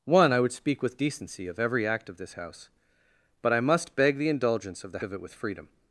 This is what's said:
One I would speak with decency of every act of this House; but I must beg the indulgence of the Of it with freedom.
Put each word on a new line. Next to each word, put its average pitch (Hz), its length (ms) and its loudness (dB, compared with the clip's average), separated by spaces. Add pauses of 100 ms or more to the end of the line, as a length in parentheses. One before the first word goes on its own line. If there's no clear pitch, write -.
One 156 280 6
I 123 60 4
would 123 140 2
speak - 280 -4
with 123 160 -4
decency 120 480 -6
of 87 140 -8
every 117 260 0
act 110 240 -4
of 87 80 -16
this 90 160 -12
House; - 360 -14 (760)
but 117 100 4
I 117 60 4
must 151 360 2
beg 139 220 4
the 151 120 -2
indulgence 117 540 -2
of 92 100 -14
the 101 120 -6
Of 104 100 -8
it 98 80 -8
with 87 140 -14
freedom. 98 340 -8 (240)